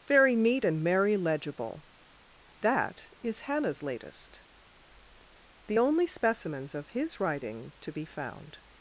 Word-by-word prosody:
"Very 270 Hz, -2 st, +8 dB
neat 230 Hz, +2 st, +4 dB
and 155 Hz, -2 st, +1 dB
merry 190 Hz, +4 st, +4 dB
legible." 150 Hz, -, -3 dB, 0.8 s
"That -, -, +1 dB
is 225 Hz, -2 st, -4 dB
Hannah's 285 Hz, +1 st, -2 dB
latest. -, -, -8 dB, 1.3 s
The 220 Hz, +2 st, +3 dB
only 305 Hz, +9 st, +5 dB
specimens 165 Hz, -, -2 dB
of 145 Hz, 0 st, -7 dB
his 285 Hz, +6 st, -4 dB
writing 140 Hz, -, -3 dB
to -, -, -8 dB
be 155 Hz, 0 st, -7 dB
found. -, -, -10 dB
200 Hz, 125 wpm, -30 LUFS, 155-245 Hz, 1.3 s, Very